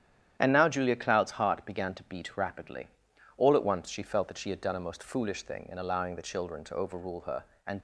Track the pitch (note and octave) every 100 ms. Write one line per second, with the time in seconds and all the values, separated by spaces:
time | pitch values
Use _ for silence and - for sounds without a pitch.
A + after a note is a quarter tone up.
0 | _ _ _ _ C3 C#3 D#3+ C3+ C3 A#2+
1 | - A2 F#2 - G2+ E2+ - G2+ F#2+ F#2+
2 | - F#2 - - F#2 - - B1+ - _
3 | _ _ - - C3 D3 G#2 F#2 - -
4 | G2+ G#2 F#2 - G#2 F2+ G2 F2+ F2 -
5 | - C3 G#2+ F#2 - - - F2+ F#2 F#2
6 | F2+ E2+ - G2 F2+ D#2 D#2 - F#2+ F2+
7 | F2+ F2 - C2 - _ - G2+